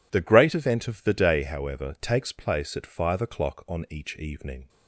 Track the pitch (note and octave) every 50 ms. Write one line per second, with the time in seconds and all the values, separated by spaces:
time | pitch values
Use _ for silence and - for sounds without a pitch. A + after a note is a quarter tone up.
0 | _ _ - G2 F2 - A2 A2+ C#3+ D#3+ - E3 C#3+ C3 A#2 A#2 - - A2+ -
1 | _ G#2+ G2+ - F#2+ E2+ D#2+ D2 C#2 C#2 D#2 C#2+ C#2 C#2+ C#2 C2 C#2 C2+ C#2+ _
2 | - - A#2 C3 C3+ - - - - A2+ F2 D2+ C#2+ - - - - - - -
3 | E2+ E2+ F2+ F#2+ A#2 - - - D#2 C2+ - - - - E2+ E2 D#2+ _ D#2+ D#2
4 | D2 - - - D#2 D#2 D2 - - C#2+ C2 B1+ C2 _ _ _ _